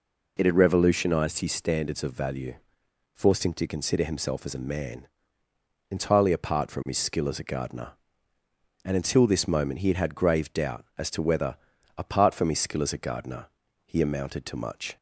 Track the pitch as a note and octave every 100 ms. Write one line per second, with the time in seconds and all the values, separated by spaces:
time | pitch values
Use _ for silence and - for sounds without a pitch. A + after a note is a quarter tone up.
0 | _ _ _ - F#2 F2 F2+ F2 F2 E2+
1 | F2+ E2 D#2 - F2 - - D#2+ D2 D2+
2 | C#2+ B1 C#2 C2+ B1+ A#1+ _ _ _ _
3 | _ _ G2+ F#2 F2+ - D#2 D2+ - E2
4 | D#2 D2+ - C2+ D2 C2 C2 D2 C2+ A#1+
5 | B1 _ _ _ _ _ _ _ _ F#2+
6 | - G#2 G2+ E2 - D2+ - - C2+ B1+
7 | - E2+ C#2+ C2+ - C2+ B1 B1 A#1+ -
8 | _ _ _ _ _ _ _ _ F#2 F#2
9 | - C3 A#2+ F#2 - D#2+ C#2 C#2 G2 F2
10 | E2 D2 F2+ D#2+ D#2 - C#2+ A#1 - -
11 | D2+ - D#2+ D#2 C#2 - _ _ _ -
12 | - G2+ G2+ - E2+ D2+ - D#2+ C#2+ C#2+
13 | - A#1+ B1+ B1+ - _ _ _ _ E2
14 | D2 C#2+ C#2 C#2+ - B1+ A#1 - - -